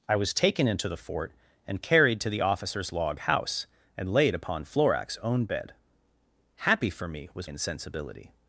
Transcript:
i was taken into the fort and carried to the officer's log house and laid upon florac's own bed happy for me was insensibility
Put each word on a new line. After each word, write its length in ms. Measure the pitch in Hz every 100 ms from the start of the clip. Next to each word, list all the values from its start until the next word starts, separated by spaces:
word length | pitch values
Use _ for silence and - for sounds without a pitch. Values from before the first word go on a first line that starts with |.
| -
i 80 |
was 180 | 107 101
taken 340 | - 190 196 127
into 220 | 101 95
the 80 | 82
fort 340 | - 80 80 - _ _ -
and 140 | 101
carried 380 | - 165 139 110
to 80 | 113
the 120 | 104
officer's 500 | 92 98 98 101 87
log 280 | 85 80 76
house 480 | - 78 - - - _ _
and 160 | - 92
laid 220 | 110 147
upon 320 | 87 - 80
florac's 520 | 76 139 147 67 52 -
own 280 | 113 123
bed 280 | 113 76 - - _ _ _ _ _ _ _ _
happy 320 | - 214 104
for 180 | - 87
me 220 | 76 71
was 160 | -
insensibility 840 | 85 71 - 76 - 78 69 50 50 _